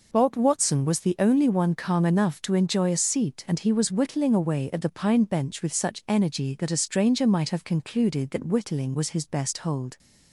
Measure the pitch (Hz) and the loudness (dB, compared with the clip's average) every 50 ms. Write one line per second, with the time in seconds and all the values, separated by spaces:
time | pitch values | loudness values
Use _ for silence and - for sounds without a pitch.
0 | _ _ - 226 247 262 - 240 233 277 294 - - - 156 139 135 156 165 - | _ _ 2 2 2 2 2 2 2 2 2 2 0 0 2 2 2 0 -2 0
1 | - 185 175 - 190 220 254 277 294 254 190 185 175 175 170 - - - 180 175 | 0 -2 0 2 4 4 4 4 4 4 2 2 2 2 0 -2 -2 0 2 2
2 | 170 170 170 196 208 180 151 - - - 190 185 185 175 - 196 185 180 175 170 | 4 4 4 2 2 0 -2 -4 -4 0 2 2 2 2 2 0 0 0 0 0
3 | - - - 277 233 147 - - - - 175 - - 220 220 220 214 - 185 202 | -2 -2 0 0 -2 -2 -4 -8 -4 -4 -4 -2 0 0 2 2 0 0 0 -2
4 | 277 269 - 302 294 269 233 190 165 160 156 143 135 - - 165 170 160 _ - | -2 -2 0 -2 2 2 2 2 2 0 -2 -2 -2 -4 -4 -4 -4 -4 _ -2
5 | 185 202 226 240 220 - 196 160 139 139 - - - 160 - - - 180 - - | 0 2 4 2 2 2 0 -2 -2 -4 -6 -6 -6 -4 -4 -2 -4 -4 -6 -6
6 | _ - 214 214 196 160 - - 135 135 135 - 175 160 170 156 - - - 190 | _ -2 0 2 2 0 -2 -4 -4 -4 -4 -4 -4 -2 -2 -2 -4 -2 0 2
7 | 202 233 254 - 269 226 196 170 156 - - 165 - - 175 160 - - - 240 | 2 2 2 2 2 2 2 2 0 -2 -4 -6 -4 -2 -4 -2 -2 -4 -2 0
8 | 233 202 147 143 135 139 - - - 160 196 240 214 - 165 139 135 131 131 147 | 0 0 0 -2 -4 -4 -6 -8 -4 -2 -2 -2 -2 -2 -4 -4 -2 -2 -2 -4
9 | 156 - - 165 151 _ - 147 135 - - - - 170 147 135 127 127 - _ | -4 -2 -4 -6 -6 _ -4 -4 -4 -4 -8 -6 -4 -4 -4 -4 -6 -8 -12 _
10 | _ _ _ _ _ _ | _ _ _ _ _ _